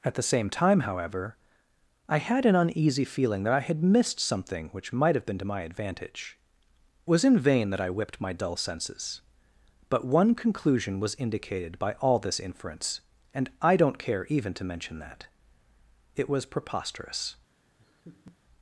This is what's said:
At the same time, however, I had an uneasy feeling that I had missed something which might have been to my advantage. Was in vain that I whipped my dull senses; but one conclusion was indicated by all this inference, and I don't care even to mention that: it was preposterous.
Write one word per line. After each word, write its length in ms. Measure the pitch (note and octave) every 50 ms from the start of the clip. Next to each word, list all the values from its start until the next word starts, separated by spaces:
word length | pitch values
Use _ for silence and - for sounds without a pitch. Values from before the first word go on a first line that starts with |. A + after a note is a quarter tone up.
| -
At 120 | C3+ -
the 80 | - -
same 260 | - - B2 G#2+ G2
time, 320 | - - E3+ F#3+ G#3 F#3
however, 560 | B2+ G#2 F#2+ F2+ E2+ E2+ - F#2 F#2 A2 - _ _ _ _ _ _ _ _ _ _ _ _ _ _ -
I 80 | D3+
had 280 | D3+ - - A#3+ C4+ C4
an 100 | A#3 F#3+
uneasy 500 | F3+ E3+ E3+ - D#3+ D#3 D#3 B2+ C#3+ C3
feeling 380 | - - - C3 A2+ G#2 F#2+ G2
that 100 | A2 B2+
I 60 | C#3+
had 240 | C3 - E3 D3+ E3
missed 360 | F#3 G3+ A#3+ A#3 - - -
something 500 | - - - F#2+ F#2 - F#2 E2 D#2+ -
which 240 | - F#2+ - - -
might 220 | B2 D3 E3+ D#3
have 100 | B2 -
been 120 | - G2
to 80 | F#2 F#2+
my 160 | G2+ G2+ G2
advantage. 760 | E2 E2 E2+ - G#2+ G2 F2+ - - - - - - - - _ _ _ _ _ _ _ _ _ _ _ _ _ _ -
Was 160 | E3 E3+ C4
in 140 | C4+ B3+ F#3+
vain 320 | B2+ C#3+ C3+ B2 G#2+ G2
that 100 | G2 F#2+
I 80 | F#2+ F#2
whipped 320 | F2+ G#2 G#2+ - - -
my 120 | G#2 F#2+
dull 240 | F#2 E2+ G2+ F2 F2
senses; 680 | - - - E2+ - - - - - - - - - _ _ _ _ _ _ _ _ _ _ _ _ _ _
but 160 | C3+ A#2 B2
one 300 | B2+ C3+ E3 F#3+ A3+ A#3
conclusion 640 | - - A#3 G3 - - D#3 C3 A#2 - G#2 F#2+ F#2+
was 160 | G#2 G2+ -
indicated 640 | - C3+ A2+ G#2 G#2 - - G#2 F#2 F2 E2 E2+ -
by 160 | - G2+ -
all 240 | - - C3 B2+ A2
this 200 | G2+ G2 - -
inference, 640 | F#2 F#2 E2+ - - F2 D2+ - - - - - _ _ _ _ _ _
and 160 | _ C#3 C3 - - _
I 120 | - E3 F#3
don't 220 | F3 E3 C#3 B2
care 300 | - - - A2 F#2+ F#2
even 260 | - D3+ C#3+ G#2 G2+
to 120 | F2 - F#2+
mention 340 | F2+ F2 E2+ - - E2 D#2+
that: 300 | E2 D2+ - - - _ _ _ _ _ _ _ _ _ _ _ _ _ _ _ _ _ _
it 140 | - C3+ -
was 160 | C#3+ C3+ -
preposterous. 920 | _ - C#3+ - - - - - - - - - - - - - - - _ _ _ _ _ _ _ _ _ _ _ _ _ _ E3 - _ _ - _ _ _ _ _ _